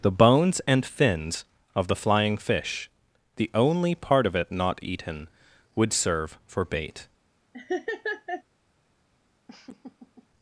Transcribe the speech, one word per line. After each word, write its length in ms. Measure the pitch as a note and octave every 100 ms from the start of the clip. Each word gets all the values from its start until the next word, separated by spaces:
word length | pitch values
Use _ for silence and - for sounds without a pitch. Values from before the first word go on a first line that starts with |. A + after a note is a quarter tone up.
The 100 | G2+
bones 500 | F#2+ A2+ C3+ F3+ - -
and 180 | C3
fins 600 | - - C#3 E2+ D#2 - - _ _
of 120 | - F#2
the 80 |
flying 420 | F#2 A2 G#2 G#2+ G#2
fish 540 | - F#2+ - - - _ _ _ _ -
the 80 | A2+
only 400 | G#2+ C3+ F3 F3
part 320 | E3+ - C3+ G#2+
of 80 |
it 160 | F2 E2+
not 260 | F#2 F#2 -
eaten 440 | - F2+ - D2+ D#2 _ _ _ _
would 180 | - A2
serve 440 | - F#2+ D#2+ D#2 -
for 180 | _ -
bait. 440 | F2+ D#2 D2+ - - _ _ _ _ A#3+ - F4+ - A4 G#4+ G#4 - F4+ _ _ _ _ _ _ _ _ _ _ - - - - - _ - - _ _